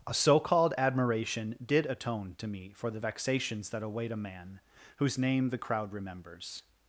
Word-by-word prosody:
A - - -4
so 150 0 +7
called 165 +1 +4
admiration 120 -4 +1
did 150 +5 +4
atone 105 -7 -5
to 110 - -6
me 100 -2 -9
for 115 +3 -5
the 110 -1 -8
vexations 110 -1 -2
that 110 -2 -5
await 115 +2 -5
a - - -5
man 95 -2 -10 0.4
whose 135 -2 +1
name 130 0 +2
the 125 - -3
crowd 110 -4 -3
remembers. 90 -4 -10
115 Hz, 175 wpm, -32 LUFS, 100-130 Hz, 0.4 s, so